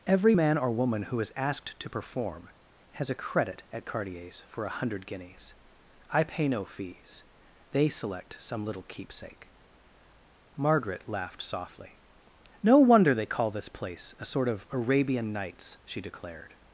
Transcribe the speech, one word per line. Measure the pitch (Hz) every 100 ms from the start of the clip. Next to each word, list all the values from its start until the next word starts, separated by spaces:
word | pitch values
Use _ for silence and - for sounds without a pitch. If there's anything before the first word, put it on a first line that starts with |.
| -
Every | 190 220
man | 196 156 151
or | 127
woman | 117 127 110
who | 101 120
is | 107
asked | - 135 143 - -
to | -
perform, | - - 131 104 78 98 - _ _ _
has | - 143
a |
credit | 127 - 175 117 - -
at | 117 -
Cartier's | 117 98 87 87 - -
for | - 101
a |
hundred | - 123 101
guineas. | 95 95 90 - - - - - - - -
I | 151
pay | 156 - 147
no | 120
fees. | 95 - 92 - - - - - - - -
They | 139 151
select | - 110 90 - -
some | - 117
little | 104 95
keepsake." | - - - - 82 - - - - _ _ _ _ _ _ _ _ -
Margaret | 143 156 107 90 -
laughed | 104 90 -
softly. | - 92 90 - 95 - _ - _ _ - -
"No | 208 277
wonder | 254 233 160
they | 117
call | 107 - 110
this | 104 -
place | - 98 87 - -
a |
sort | - 139 123
of | 104 -
Arabian | 127 117 139 139 127 110
Nights!" | 104 92 - - -
she | - 104
declared. | 95 - 87 80 - - -